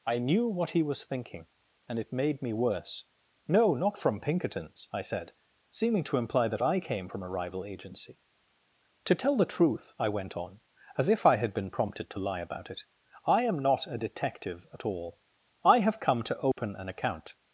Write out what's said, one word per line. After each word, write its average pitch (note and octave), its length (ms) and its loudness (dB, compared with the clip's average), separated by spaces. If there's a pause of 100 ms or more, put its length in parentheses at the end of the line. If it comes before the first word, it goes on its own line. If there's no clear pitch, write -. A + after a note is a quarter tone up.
I A#2+ 120 0
knew D#3+ 300 2
what F3 240 0
he E3+ 100 4
was D3 220 0
thinking, A#2+ 420 -8 (420)
and A#2 120 -2
it A2 120 -4
made C3+ 300 0
me A#2+ 120 -2
worse. A2 520 0 (420)
"No, F#3+ 280 4
not F#3 240 0
from A2 200 2
Pinkerton's," - 720 -4
I G#2 100 -4
said, E2+ 300 -6 (380)
seeming A3+ 360 0
to - 120 0
imply A#2+ 300 2
that G#2+ 140 -2
I D#3+ 180 2
came G2 280 -4
from G2 160 -8
a F2+ 60 -8
rival F#2 380 -4
agency. - 520 -10 (880)
"To F3+ 120 4
tell C#4 200 2
the G#3 80 4
truth," - 560 0
I A2+ 80 0
went G2 300 -4
on, F2+ 240 -10 (360)
as C#3+ 120 2
if G#3+ 160 2
I C3+ 100 10
had G#2+ 180 0
been G2 160 -4
prompted - 420 -4
to G2+ 80 -6
lie F#2+ 200 -2
about - 300 -8
it, - 160 -12 (400)
"I G#3 180 4
am G3 160 0
not C3+ 280 2
a C3 100 -6
detective G#2 760 -6
at - 140 -12
all. E2+ 340 -4 (460)
I A3+ 140 8
have G#3 200 0
come A#2+ 240 0
to - 160 -4
open G#2+ 380 -2
an F#2+ 100 -8
account. F#2 460 -6 (200)